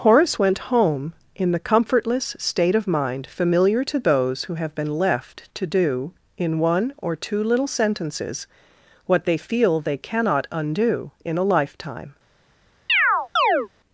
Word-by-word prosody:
Horace 250 +8 +6
went 195 +5 0
home 160 - +2 0.2
in 185 -2 0
the 170 - 0
comfortless 235 +5 +1
state 175 0 +1
of 220 -1 0
mind 135 -5 -2
familiar 185 +7 +2
to 285 +1 -2
those 130 - +1
who 175 - -7
have 160 -2 -5
been 150 -1 -4
left 170 -8 -2
to 190 - -4
do, 155 -4 -1 0.2
in 165 -3 -1
one 175 - +1
or 170 - -5
two 210 +5 -3
little 240 +5 +1
sentences, 210 - -3 0.6
what 180 0 +2
they 170 -2 +2
feel 165 -2 +1
they 150 -3 -3
cannot 205 - -1
undo 160 +4 -2
in 165 -1 -3
a 180 - 0
lifetime. 165 -8 -2
175 Hz, 140 wpm, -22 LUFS, 155-220 Hz, 0.6 s, Horace